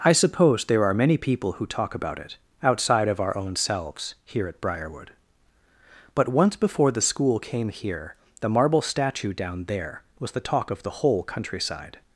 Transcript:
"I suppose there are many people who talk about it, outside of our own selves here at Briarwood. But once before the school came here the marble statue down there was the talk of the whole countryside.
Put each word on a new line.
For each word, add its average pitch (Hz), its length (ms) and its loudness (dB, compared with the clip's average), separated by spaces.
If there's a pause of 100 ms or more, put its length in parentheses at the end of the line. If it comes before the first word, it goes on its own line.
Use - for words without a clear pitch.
"I 165 100 6
suppose 160 520 4
there 110 180 4
are 98 120 2
many 139 220 4
people 117 360 -2
who - 140 -6
talk - 260 -6
about 78 240 -6
it, 73 200 -14 (260)
outside 117 440 2
of 101 120 0
our 95 180 -2
own 95 180 -6
selves 87 600 -4 (100)
here 101 220 -4
at 82 120 -12
Briarwood. 80 520 -8 (1040)
But 135 120 4
once 160 280 4
before 151 360 2
the 113 100 -2
school 131 360 2
came 113 320 -4
here 87 460 -8 (240)
the 110 100 -2
marble 147 320 4
statue 135 500 -4
down 90 340 -6
there 90 360 -6 (180)
was 123 120 -8
the - 80 -4
talk - 320 -2
of - 100 -6
the - 80 -6
whole 117 320 2
countryside. - 760 -8 (160)